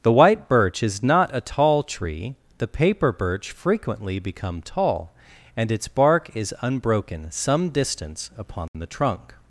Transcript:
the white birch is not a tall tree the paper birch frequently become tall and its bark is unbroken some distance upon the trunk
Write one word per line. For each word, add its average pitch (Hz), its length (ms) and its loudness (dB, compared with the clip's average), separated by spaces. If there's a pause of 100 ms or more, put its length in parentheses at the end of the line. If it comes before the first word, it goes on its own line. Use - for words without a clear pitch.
the 113 80 6
white 175 360 6
birch 107 340 2
is 104 220 -2
not 160 280 2
a 127 100 -4
tall 147 420 2
tree 87 520 -8 (220)
the - 80 -2
paper 160 460 2
birch 92 400 -4
frequently 110 680 -2
become 90 460 -6
tall 104 500 -2 (420)
and 113 160 -2
its 110 160 -4
bark 151 460 2
is 107 280 -6
unbroken 110 680 -2
some 160 400 0
distance 131 640 -4
upon 90 380 -8
the 80 140 -8
trunk - 480 -4 (160)